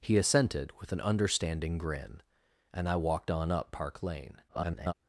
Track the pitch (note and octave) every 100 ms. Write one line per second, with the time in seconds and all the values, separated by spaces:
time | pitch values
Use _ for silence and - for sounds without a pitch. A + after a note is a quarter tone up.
0 | - G#2+ G2 C#3+ B2+ - C#2 - - F#2
1 | G#2 G#2 G2+ - E2+ D#2+ D#2+ E2 D#2+ C#2+
2 | - - _ _ _ _ _ - F2 F2
3 | D#2+ D#2+ - D#2+ E2 F2 - - D2+ -
4 | F#2 D2+ C2+ - _ - F2 D#2+ F2 -